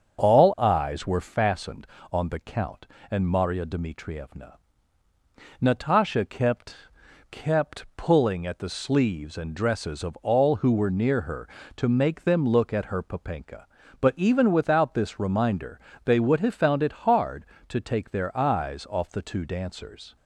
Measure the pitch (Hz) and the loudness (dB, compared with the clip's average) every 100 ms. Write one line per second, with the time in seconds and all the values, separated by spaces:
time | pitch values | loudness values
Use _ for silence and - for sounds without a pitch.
0 | _ - 107 120 185 190 117 82 73 73 | _ 0 4 8 6 4 2 2 -2 -6
1 | - 90 - - 107 92 - 53 - - | -2 -4 -2 0 0 0 -8 -14 -18 -20
2 | - 87 85 82 - - 80 - - - | -6 -4 -2 -6 -6 -6 -6 -8 -20 -20
3 | - 101 90 92 90 90 82 87 82 78 | -6 -2 0 2 0 -2 -4 -6 -6 -10
4 | - 76 69 - 64 - _ _ _ _ | -12 -12 -12 -16 -18 -20 _ _ _ _
5 | _ _ _ _ - - 123 123 - 190 | _ _ _ _ -20 0 0 0 2 2
6 | 202 120 101 - 123 120 - - - _ | 2 -2 -4 0 0 0 -8 -20 -20 _
7 | - - _ - 156 156 147 - - - | -20 -20 _ -10 -2 0 -2 -10 -18 -10
8 | - 165 117 90 87 - 92 - - 139 | 4 4 4 0 -4 -6 -8 -8 0 2
9 | 120 80 76 87 80 80 117 110 - 76 | 2 -2 -10 -8 -8 -2 -2 -2 -6 -6
10 | 87 78 - 120 143 139 131 110 101 92 | -8 -6 0 2 2 2 2 2 2 0
11 | 120 135 85 67 60 - - - 123 123 | 0 0 -4 -10 -12 -20 -20 -4 0 2
12 | 143 165 - 175 131 117 113 107 - 95 | 2 0 0 2 4 2 2 -4 -4 -6
13 | - 90 - 80 - - - _ - - | -6 -10 -8 -10 -12 -20 -20 _ -20 2
14 | 131 147 196 254 233 170 151 156 156 120 | 2 4 2 4 4 4 2 2 2 0
15 | 104 - 98 101 120 95 60 - - - | -4 -2 0 2 0 0 -6 -16 -20 -8
16 | - 120 117 151 226 - 156 143 147 - | 2 4 4 2 0 0 0 2 -2 -2
17 | - 233 76 65 - - _ 120 - 113 | 2 2 0 -8 -18 -20 _ -6 -2 -4
18 | - 101 92 127 143 104 71 71 - 92 | -2 -4 -4 -2 0 0 -4 -8 -6 -4
19 | 87 101 - 101 80 90 92 - - - | -4 -8 -6 -6 -4 -6 -6 -10 -16 -18
20 | - _ | -20 _